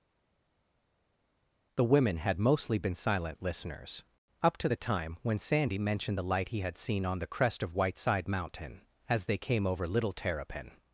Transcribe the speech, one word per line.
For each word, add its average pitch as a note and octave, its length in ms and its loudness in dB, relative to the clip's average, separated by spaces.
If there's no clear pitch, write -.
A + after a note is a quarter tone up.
The B2+ 80 4
women A#2 340 6
had F2 200 0
mostly A#2 400 2
been F#2 160 0
silent F2 480 -2
listeners - 640 -6
up E3 140 2
to D#3 140 -2
the A#2+ 100 2
time E2+ 460 -2
when A2 160 0
Sandy C3+ 400 0
mentioned G2+ 400 0
the F#2 60 -2
light F#2 260 0
he A2 100 -4
had F#2 180 -4
seen G2 280 0
on F2+ 160 -2
the E2+ 60 -4
crest - 360 0
of E2 100 -6
Whiteside F#2+ 540 0
Mountain, F2 540 -6
as A2+ 180 0
they G2+ 120 0
came A2 260 0
over F#2 220 0
Little G#2+ 240 0
Terrapin. D2 640 -6